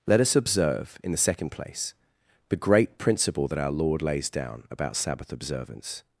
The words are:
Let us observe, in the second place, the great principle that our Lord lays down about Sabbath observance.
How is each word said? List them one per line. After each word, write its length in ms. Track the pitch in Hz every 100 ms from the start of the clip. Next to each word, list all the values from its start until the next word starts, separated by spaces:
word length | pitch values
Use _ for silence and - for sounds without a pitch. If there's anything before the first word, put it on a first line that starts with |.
| -
Let 120 | 107
us 160 | -
observe, 600 | 147 120 98 78 60 - -
in 80 | 90
the 60 | 80
second 340 | - 87 78
place, 420 | - - - - _ _ _ _ _ _
the 60 |
great 420 | 92 98 104 113 -
principle 500 | - 107 - 73 71
that 120 | 73
our 120 | 69
Lord 300 | 73 80 78
lays 300 | 78 71 69
down 320 | 78 62 57 -
about 240 | - 73
Sabbath 360 | - - 71 85
observance. 720 | 64 73 65 62 52 - - _ _